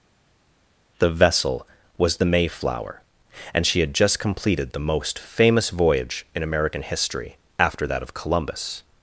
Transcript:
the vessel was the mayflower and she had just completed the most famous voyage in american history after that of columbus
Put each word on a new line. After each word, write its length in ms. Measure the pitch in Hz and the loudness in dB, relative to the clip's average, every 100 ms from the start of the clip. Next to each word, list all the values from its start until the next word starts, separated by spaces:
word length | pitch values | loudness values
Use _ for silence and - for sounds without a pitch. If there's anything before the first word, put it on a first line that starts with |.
| _ _ _ _ _ _ _ _ _ _ | _ _ _ _ _ _ _ _ _ _
the 100 | 87 | 2
vessel 580 | 82 87 - 69 62 - - _ - | 6 4 4 -2 -4 -8 -20 _ 0
was 200 | 85 - | 0 2
the 80 | |
mayflower 760 | 90 87 82 - 69 60 50 - _ _ _ - - | 2 4 2 -2 -4 -4 -8 -14 _ _ _ -20 -4
and 140 | - 90 | -2 0
she 140 | 90 | 0
had 120 | 78 | 0
just 280 | - 101 - | 2 0 2
completed 520 | 107 95 107 80 67 | -4 -2 0 0 -2
the 60 | 71 | -4
most 400 | 76 78 - - | -2 -2 -4 -10
famous 520 | - - 113 117 - | -10 4 4 4 0
voyage 540 | 87 82 67 64 - - | 2 4 4 -2 -10 -8
in 80 | 85 | -6
american 400 | 80 78 78 71 | -2 0 -2 -4
history 540 | - 80 - 69 58 - _ - | -6 -4 -4 -6 -10 -16 _ 0
after 260 | 82 - 73 | 0 0 -4
that 160 | 65 | -4
of 100 | 62 | -6
columbus 720 | - - 85 73 - - - _ _ | -10 0 0 0 -8 -12 -12 _ _